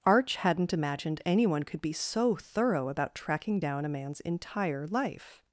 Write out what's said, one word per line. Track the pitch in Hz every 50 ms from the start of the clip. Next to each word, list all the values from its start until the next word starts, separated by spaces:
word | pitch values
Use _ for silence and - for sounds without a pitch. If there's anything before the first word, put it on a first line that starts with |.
| _
Arch | 190 202 240 262 - -
hadn't | - - 185 165 165 180 175 -
imagined | 165 147 143 143 143 - 160 156 151 -
anyone | - - 214 240 196 156 147
could | 147 - - 156
be | - 156 156
so | - - - - 220 240 247 202
thorough | 185 - - - - 240 254 196 143 131 135
about | 143 - 147 - _
tracking | - - - 151 156 - 214 208
down | 190 160 143 139 143 147
a | 151
man's | 147 139 135 139 147 -
entire | - 170 170 175 - - - 202 196 170 139 139 147
life. | 165 202 247 285 202 - - - - - - _ _